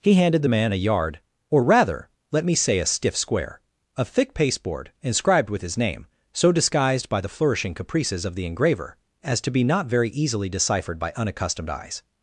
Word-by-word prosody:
He 205 Hz, 0 st, +7 dB
handed 170 Hz, -3 st, +4 dB
the 140 Hz, -, +2 dB
man 115 Hz, -3 st, +2 dB
a 95 Hz, -, 0 dB
yard, 90 Hz, -6 st, -1 dB, 0.3 s
or -, -, +6 dB
rather -, -, +4 dB, 0.2 s
let 155 Hz, +2 st, 0 dB
me 175 Hz, -2 st, +2 dB
say -, -, +3 dB
a -, -, -3 dB
stiff -, -, +1 dB
square -, -, -2 dB, 0.4 s
of -, -, -1 dB
thick 260 Hz, +1 st, 0 dB
pasteboard, 145 Hz, -6 st, -2 dB
inscribed 110 Hz, -, +3 dB
with 100 Hz, -2 st, -5 dB
his 90 Hz, +2 st, -6 dB
name, 115 Hz, -6 st, -2 dB, 0.3 s
so 175 Hz, +1 st, +4 dB
disguised 130 Hz, -6 st, +2 dB
by 105 Hz, -, 0 dB
the 100 Hz, -, -5 dB
flourishing 105 Hz, -, -1 dB
caprices 105 Hz, -, -3 dB
of 95 Hz, -2 st, -6 dB
the 95 Hz, -, -5 dB
engraver 85 Hz, -1 st, -1 dB, 0.3 s
as -, -, 0 dB
to -, -, -3 dB
be 125 Hz, -1 st, +2 dB
not 125 Hz, -, +1 dB
very 120 Hz, -1 st, +1 dB
easily 120 Hz, -10 st, -2 dB
deciphered 85 Hz, -2 st, -1 dB
by 85 Hz, 0 st, -4 dB
unaccustomed 95 Hz, -7 st, -4 dB
eyes. 70 Hz, -, -8 dB
115 Hz, 195 wpm, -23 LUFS, 95-150 Hz, 0.4 s, He